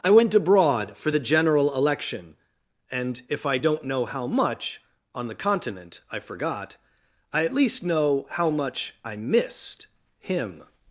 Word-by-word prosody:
I 180 - +3
went 225 +1 +8
abroad 150 - +4
for 155 - -1
the 150 0 +2
general 145 0 +4
election, 130 - -1 0.5
and 125 -1 -4
if 150 - -4
I 135 -2 +2
don't 155 +4 +1
know 135 -2 -1
how 125 0 -6
much, - - 0 0.4
on 120 -1 -5
the 110 - -9
Continent, 100 - -3
I - - -4
forgot, - - -6 0.6
I - - +3
at 165 - -1
least 270 -8 +3
know 150 -5 +1
how 170 -2 0
much 140 -4 -2
I 115 -2 -8
missed, 115 - -1 0.3
him. - - -5
145 Hz, 155 wpm, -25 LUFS, 125-165 Hz, 0.6 s, went